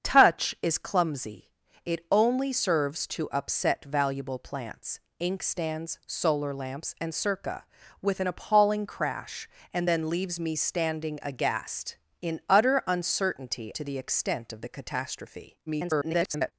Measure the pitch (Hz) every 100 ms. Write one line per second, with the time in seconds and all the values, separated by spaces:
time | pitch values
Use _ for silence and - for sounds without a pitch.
0 | - 277 202 - - - 170 - - 190
1 | 165 143 110 107 _ _ _ _ - 165
2 | _ 208 226 254 277 247 - 160 143 156
3 | - - 156 139 - - 175 - 139 143
4 | 139 135 135 131 - 139 117 - - -
5 | _ _ 180 190 - - 160 156 165 -
6 | - - 170 147 143 139 131 139 - -
7 | 165 - 208 190 - 76 - _ - -
8 | 196 190 185 - - 214 208 214 208 -
9 | 147 120 - - - - - 180 175 165
10 | 160 175 185 165 165 156 - 180 160 160
11 | 156 151 - 131 139 113 - - - -
12 | _ _ 170 160 - 196 240 277 - 180
13 | 170 - 190 - 131 - 110 - 143 139
14 | - - - 160 - 110 120 - - 131
15 | 131 - - 90 - _ - 151 175 151
16 | 143 165 160 151 139